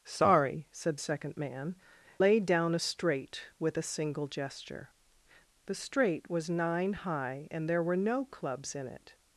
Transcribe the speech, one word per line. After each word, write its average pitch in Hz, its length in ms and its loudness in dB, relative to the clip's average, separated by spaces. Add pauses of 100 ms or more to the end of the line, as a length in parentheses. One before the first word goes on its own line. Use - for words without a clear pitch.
"Sorry," 156 680 4
said 156 260 -2
second 147 380 -6
man, 143 400 -6 (440)
laid 202 260 6
down 170 280 4
a 170 60 2
straight - 680 -2 (140)
with 160 180 0
a 165 40 -2
single 151 460 -4
gesture. - 600 -8 (760)
The 196 80 -6
straight - 560 2
was 170 200 -2
nine 170 440 0
high 147 580 -4
and 160 160 -2
there 170 140 2
were 175 140 2
no 233 300 0
clubs 139 480 -6
in 135 140 -6
it. - 260 -16 (220)